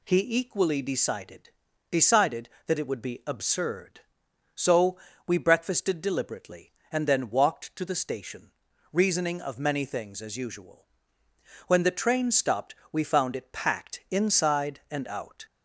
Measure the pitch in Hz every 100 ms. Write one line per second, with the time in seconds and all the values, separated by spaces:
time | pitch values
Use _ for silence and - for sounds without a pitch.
0 | - 180 214 233 247 202 175 143 131 127
1 | - 107 - - _ _ _ _ _ 170
2 | - 226 175 117 117 _ - 156 135 127
3 | 127 120 - 120 - - 165 98 87 -
4 | _ _ _ _ _ - - 175 185 180
5 | - _ - 175 165 165 - 175 - 170
6 | 196 160 - 101 - 87 85 _ _ 156
7 | 143 131 120 123 143 - - - 175 175
8 | - 113 - 95 85 _ _ _ _ 156
9 | 190 170 175 175 143 120 147 143 135 131
10 | 104 98 107 107 123 104 92 87 _ _
11 | _ _ _ _ _ - - 180 175 180
12 | 233 254 247 - - 104 - - _ 156
13 | 151 151 127 131 _ - 160 110 - -
14 | _ 190 214 - 156 147 147 139 _ 147
15 | 123 101 - - - _